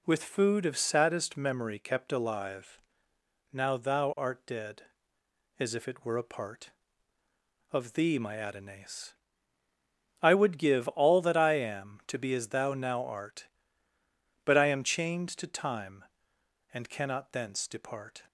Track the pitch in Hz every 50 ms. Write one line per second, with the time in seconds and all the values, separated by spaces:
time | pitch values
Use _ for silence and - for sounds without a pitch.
0 | _ - 160 151 - - - - 196 202 202 208 180 160 135 - - - - 151
1 | 151 165 170 175 - - - 143 139 139 127 123 117 110 104 104 _ - 131 131
2 | - - 143 127 117 113 110 101 98 98 98 95 95 - - - _ _ _ _
3 | _ _ _ _ _ _ _ _ _ _ - 131 131 135 135 123 117 135 139 143
4 | 143 139 - - 139 127 127 - _ - 123 113 107 107 107 - - _ _ _
5 | _ _ _ _ _ _ _ _ _ _ _ _ 135 113 113 117 - 131 123 -
6 | - 120 117 120 117 _ - - 107 98 117 _ - - _ _ _ _ _ _
7 | _ _ _ _ _ _ _ _ _ _ _ _ _ _ - 139 120 117 - -
8 | 160 170 156 127 113 104 107 107 107 104 101 101 98 98 98 98 98 - - -
9 | - - - _ _ _ _ _ _ _ _ _ _ _ _ _ _ _ _ _
10 | _ _ _ _ - 160 180 196 208 208 170 135 165 147 135 127 120 - - 165
11 | 143 156 175 185 165 170 160 165 160 156 156 147 123 110 104 98 98 104 104 107
12 | _ - - 127 131 131 131 127 113 104 - 131 135 139 139 135 131 127 123 120
13 | 127 131 110 101 101 104 _ - - _ _ _ _ _ _ _ _ _ _ _
14 | _ _ _ _ _ _ _ _ _ - 143 143 143 147 139 135 131 - - -
15 | 165 165 170 175 180 170 - - - - - - - 143 123 110 98 95 95 98
16 | - _ _ _ _ _ _ _ _ _ _ _ _ _ - 123 120 - - -
17 | 143 135 131 135 135 _ - 127 117 104 98 - - - - 110 - - - 107
18 | 104 107 _ - - _